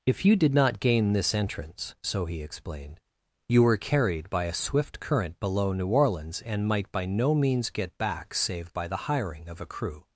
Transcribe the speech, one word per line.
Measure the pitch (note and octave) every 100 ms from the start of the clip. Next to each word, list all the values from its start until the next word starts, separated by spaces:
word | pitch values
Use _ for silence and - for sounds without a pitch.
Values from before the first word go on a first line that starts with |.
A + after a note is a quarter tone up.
| -
If | B2
you | F#3+
did | G#3+ D3+
not | C#3 C3+ A2
gain | B2 A#2 G#2
this | G2+ -
entrance, | G#2+ G2+ - D#2+ - - -
so | - G2+
he | E2 E2
explained, | D2+ - - D2+ C#2+ D2+ _ _ _ _ -
you | A#2+
were | A#2+ G#2+
carried | - D3 A2+ E2 D#2
by | F2+
a | F2
swift | - - C#3+ D3 -
current | - C#3 F2 -
below | G2 G2 G2
New | F#2+ F#2
Orleans | A#2+ C#3 E2+ D#2 -
and | A#2+ G#2 G#2
might | G#2+ G2
by | G2
no | F#2 G2+ C3+
means | D3+ C#3 B2+ A#2
get | - F2+ _
back | A2 E2 -
save | - - F2 E2+
by | - E2+
the | F#2
hiring | - C#3+ F#2+ D2+ E2
of | E2+
a | -
crew. | - G2+ D2 _